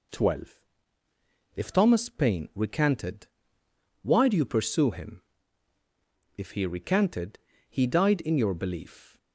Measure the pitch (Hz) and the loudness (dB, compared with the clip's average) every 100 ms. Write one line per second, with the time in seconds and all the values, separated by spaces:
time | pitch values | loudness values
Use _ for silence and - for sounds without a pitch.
0 | _ - 101 73 - _ _ _ _ _ | _ 0 0 0 -10 _ _ _ _ _
1 | _ _ _ _ _ - 104 180 226 226 | _ _ _ _ _ -8 -2 4 4 4
2 | - - 131 90 - 95 107 - 151 135 | 0 0 0 0 -6 -6 -4 0 0 0
3 | 92 104 - _ _ _ _ _ _ _ | -6 -10 -20 _ _ _ _ _ _ _
4 | 107 185 269 196 143 113 - - 139 - | 0 2 4 2 0 0 0 0 0 -2
5 | 80 87 _ _ _ _ _ _ _ _ | -12 -14 _ _ _ _ _ _ _ _
6 | _ _ _ - 95 101 92 90 - 190 | _ _ _ -12 -8 -4 -4 -4 -2 0
7 | 196 - 90 - _ _ _ - 127 160 | 0 -2 -8 -12 _ _ _ -2 0 2
8 | 202 202 151 156 104 85 95 87 - - | 2 0 0 0 0 -2 -4 -6 -10 -20
9 | - _ _ | -20 _ _